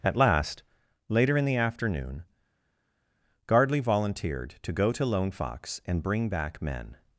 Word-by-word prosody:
At -, -, +1 dB
last, 75 Hz, 0 st, +3 dB, 0.5 s
later 125 Hz, +6 st, +4 dB
in 145 Hz, -, +3 dB
the 135 Hz, -2 st, +1 dB
afternoon, 95 Hz, -, -2 dB, 1.2 s
Gardley 135 Hz, +6 st, +5 dB
volunteered 100 Hz, -, -2 dB
to -, -, -5 dB
go 100 Hz, +3 st, +2 dB
to 140 Hz, +3 st, -2 dB
Lone 95 Hz, -5 st, 0 dB
Fox 95 Hz, -, -7 dB
and 85 Hz, -3 st, -2 dB
bring 110 Hz, +4 st, -1 dB
back 80 Hz, -5 st, -5 dB
men. 70 Hz, -6 st, -7 dB
100 Hz, 140 wpm, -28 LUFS, 80-115 Hz, 1.2 s, Gardley